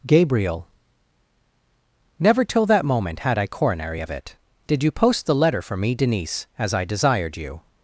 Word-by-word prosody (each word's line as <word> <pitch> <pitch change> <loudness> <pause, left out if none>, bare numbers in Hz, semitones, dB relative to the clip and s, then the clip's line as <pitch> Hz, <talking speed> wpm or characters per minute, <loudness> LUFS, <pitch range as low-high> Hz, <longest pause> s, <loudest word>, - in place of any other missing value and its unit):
Gabriel. 115 - +3 1.5
Never 225 +9 +5
till 230 -2 +1
that 210 -6 +4
moment 115 - -2
had 125 -4 -1
I 100 - +1
coronary 80 -4 -3
of 80 0 -8
it. 70 - -11 0.3
"'Did 150 -1 0
you 155 - +3
post 235 +1 +2
the 155 - +2
letter 160 +4 +2
for 100 - -7
me, 110 +6 -2
Denise, 115 - -2
as - - -1
I 90 - -1
desired 90 -5 0
you? - - -11
120 Hz, 170 wpm, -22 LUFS, -, 1.5 s, Never